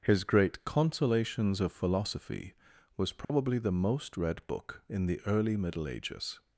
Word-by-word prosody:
His 100 -3 +5
great 100 -3 +4
"Consolations 115 -9 +2
of 90 -4 0
Philosophy" 95 +2 -2 0.4
was 95 -1 0
probably 130 +4 0
the 110 -3 0
most 100 +11 0
read 85 -2 -1
book - - -7
in 95 -2 -2
the 90 - -1
early 110 +1 +2
Middle 85 -5 -3
Ages. - - -6
100 Hz, 145 wpm, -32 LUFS, 90-115 Hz, 0.4 s, His